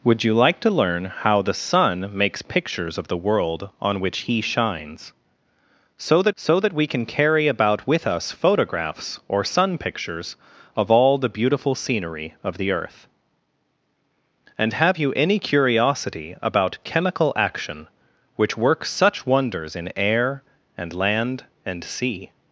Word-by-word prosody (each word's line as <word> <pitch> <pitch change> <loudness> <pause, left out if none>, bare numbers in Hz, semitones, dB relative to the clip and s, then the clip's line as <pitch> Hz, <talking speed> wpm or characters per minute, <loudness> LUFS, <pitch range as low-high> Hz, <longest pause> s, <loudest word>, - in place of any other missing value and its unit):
Would 115 -2 +3
you 115 -1 +3
like 125 +10 +5
to 225 - +3
learn 90 - +1
how 105 -2 +2
the - - -1
sun 90 +2 +1
makes 100 -1 0
pictures - - -3
of - - -6
the 90 -1 -4
world 100 -3 -1
on 100 -1 -1
which 95 -1 -3
he 115 -2 -1
shines, 90 -10 -3 0.8
so 165 +4 +3
that 210 0 +2
so 175 -1 +1
that 215 -2 +1
we 150 -1 +1
can 125 -5 -3
carry 150 +5 +3
about 105 -4 +1
with 160 +3 +1
us 85 - -2
photographs - - -1
or 100 +1 0
sun 180 - +1
pictures - - -7 0.4
of 115 - 0
all 130 +4 +6
the 125 -6 -3
beautiful 130 +4 +1
scenery 80 - -4
of - - -5
the - - -2
earth? - - -5 1.5
And 110 0 0
have 170 +8 +4
you 145 -4 0
any 195 +10 +2
curiosity 120 - +1
about - - 0
'Chemical - - 0
action,' 75 +1 -2 0.5
which 105 0 0
works 130 +8 +1
such 200 -4 +2
wonders 125 -12 0
in 85 0 -8
air, 120 +7 +1 0.3
and 85 -1 -8
land, 110 +7 -1 0.2
and 90 -3 -6
sea? 95 0 -5
115 Hz, 150 wpm, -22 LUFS, 95-140 Hz, 1.5 s, all